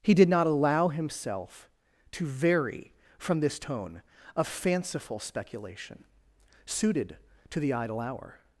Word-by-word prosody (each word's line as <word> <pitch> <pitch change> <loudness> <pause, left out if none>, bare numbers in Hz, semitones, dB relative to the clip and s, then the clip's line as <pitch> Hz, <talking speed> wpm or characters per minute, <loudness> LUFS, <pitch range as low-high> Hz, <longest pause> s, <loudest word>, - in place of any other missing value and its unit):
He 210 - +8
did 195 -2 +10
not 170 -2 +5
allow 150 +2 +4
himself 145 - -6 0.4
to 175 - -4
vary 155 +2 +1 0.2
from 175 -3 0
this 145 -2 0
tone 100 - -7 0.3
of 160 -1 +1
fanciful 180 -1 -2
speculation, - - -10 0.6
suited 215 0 0 0.3
to 170 - -3
the 145 -3 +1
idle 115 -1 -3
hour. 125 +1 -8
155 Hz, 125 wpm, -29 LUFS, 130-175 Hz, 0.6 s, did